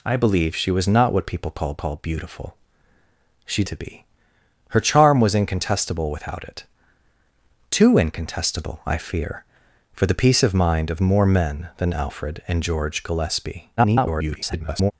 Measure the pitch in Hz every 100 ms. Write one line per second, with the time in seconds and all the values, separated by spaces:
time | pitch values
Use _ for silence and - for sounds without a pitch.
0 | - 123 120 95 82 - - 92 90 110
1 | 123 98 - 87 80 - 76 73 78 73
2 | 82 80 - - - _ _ _ _ _
3 | _ _ _ _ - - 98 - - -
4 | _ _ _ _ _ _ _ 113 - 151
5 | 151 135 110 104 101 92 - 101 - 80
6 | 78 76 - - - - - _ _ _
7 | _ _ _ _ _ _ _ - 226 202
8 | 80 - 80 - - - - - - 80
9 | - 85 - - _ _ _ _ _ -
10 | 90 90 127 131 113 92 87 80 80 80
11 | 95 101 98 95 78 73 82 - 90 85
12 | 69 - 73 - - 87 80 80 76 -
13 | - 82 78 - - - _ - 113 117
14 | 107 80 78 73 - 87 82 78 98